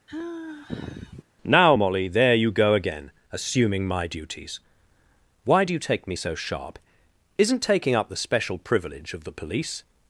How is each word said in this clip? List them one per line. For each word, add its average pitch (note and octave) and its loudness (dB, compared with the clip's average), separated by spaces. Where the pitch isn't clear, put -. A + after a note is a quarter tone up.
"Now D#3+ 6
Molly, F#2+ 2
there A#2+ 4
you A2+ 4
go G#2 4
again, D#2+ -2
assuming G2 0
my F2+ -2
duties! D2+ -12
Why F3+ 4
do F3+ -2
you E3 -2
take - -2
me F#2 -4
so E2+ -4
sharp? D2 -8
Isn't A3+ 2
taking E3+ 2
up A2 2
the F#2 -12
special G2+ -2
privilege E2 -4
of D#2 -12
the D2+ -12
police?" F#2 -8